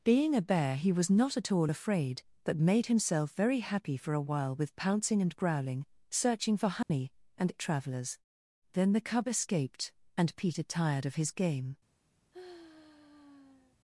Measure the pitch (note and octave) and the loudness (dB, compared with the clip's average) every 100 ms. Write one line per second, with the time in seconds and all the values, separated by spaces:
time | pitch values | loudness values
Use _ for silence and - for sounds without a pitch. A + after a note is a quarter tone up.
0 | - B3 D#4 C4+ F3 F3+ C#3 C3+ F#3+ F3 | 4 4 4 0 2 2 2 0 2 2
1 | F3 G3 B3+ C4 - F#3+ D#3 D#3 - F#3+ | 4 4 4 -2 0 2 2 0 -2 0
2 | C3 B2+ - - - D#3 E3 A3 A#3 A3+ | 0 -4 -12 -8 -4 2 4 4 2 0
3 | - D#3+ D3+ - A3 C4 G3+ G3+ - C3+ | 2 0 0 0 0 0 -2 -4 -4 -6
4 | - D3+ C#3+ D3 C3+ C3+ D3+ - F#3+ G#3 | -2 -2 -2 -2 -2 -2 -4 -2 -2 0
5 | - G#3+ F3+ - F3+ D3+ C3 C3 C#3+ - | 0 0 0 0 0 0 -2 -6 -8 -16
6 | _ - B3 A3+ - G#3 G#3 F3 - C#3+ | _ -2 0 0 0 0 0 -2 -2 -2
7 | C3 - - - F3+ - - C#3 C3+ B2+ | -2 -12 -20 -4 -4 -2 -4 -2 -2 -6
8 | B2 - _ _ _ _ _ F3+ F#3+ G#3+ | -8 -12 _ _ _ _ _ 0 2 2
9 | - A#3+ A#3 A3+ - F3 C3 - - _ | 0 -2 -2 -4 -2 -2 -2 -6 -12 _
10 | - - E3 - F#3+ D3+ D3 E3+ D#3+ C#3 | -8 0 0 0 -2 -2 -4 -2 0 0
11 | C#3 D#3+ D#3 - F3+ C3+ C3 C3+ _ _ | -2 -4 -4 -2 -2 -2 -6 -10 _ _
12 | _ _ _ F4+ F#4 F4 E4 D#4 D#4 D4+ | _ _ _ -18 -18 -18 -20 -20 -20 -20
13 | D4 D4 C#4+ C#4 C4+ C4+ C4 _ _ | -20 -20 -20 -20 -20 -20 _ _ _